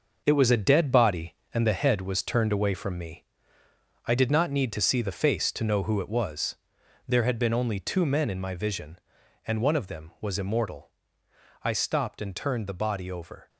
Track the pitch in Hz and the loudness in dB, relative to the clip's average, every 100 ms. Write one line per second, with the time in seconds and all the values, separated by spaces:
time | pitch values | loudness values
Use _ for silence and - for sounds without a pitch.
0 | _ _ - 147 120 117 98 147 147 120 | _ _ 2 4 4 4 6 4 6 4
1 | 113 90 82 _ _ 117 110 92 143 101 | 4 2 -8 _ _ 0 0 2 2 2
2 | 95 92 - 120 110 101 104 95 101 87 | -2 -4 -2 0 2 2 0 -2 -4 -6
3 | 82 78 _ _ _ _ _ _ _ _ | -8 -12 _ _ _ _ _ _ _ _
4 | - 123 123 151 170 139 127 - - 127 | -2 2 4 2 2 0 0 0 0 0
5 | 104 - 151 92 - - 110 104 90 107 | -2 0 0 0 -4 -2 0 0 0 -2
6 | 90 117 92 76 - - _ _ _ _ | -2 -2 -4 -6 -8 -8 _ _ _ _
7 | - 123 117 117 117 117 123 101 - 190 | 0 2 2 0 0 2 0 -2 -2 0
8 | 160 147 135 92 92 90 107 104 78 82 | 2 0 0 -2 -4 -2 -2 -4 -10 -16
9 | _ _ _ _ - 110 127 160 95 82 | _ _ _ _ -4 0 0 0 -4 -10
10 | 78 _ 104 95 95 113 101 73 - _ | -10 _ -4 -2 -2 -2 -2 -6 -16 _
11 | _ _ _ _ - _ 117 110 - 151 | _ _ _ _ -20 _ -4 -2 -2 -2
12 | 120 - 101 92 143 123 98 90 107 98 | -2 -4 -8 -4 -2 -2 -4 -2 -2 -2
13 | 90 90 82 - - | -4 -6 -8 -16 -18